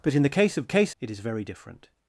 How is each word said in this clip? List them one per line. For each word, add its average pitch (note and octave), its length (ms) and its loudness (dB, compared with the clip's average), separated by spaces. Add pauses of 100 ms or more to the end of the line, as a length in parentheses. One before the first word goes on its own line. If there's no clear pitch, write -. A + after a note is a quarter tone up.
But C#3+ 120 0
in C#3+ 80 6
the C#3 60 4
case G3+ 280 2
of C#3 120 -6
case G3+ 340 2
it A#2 100 -8
is G#2 100 -10
very A2 240 -6
different. - 460 -16 (180)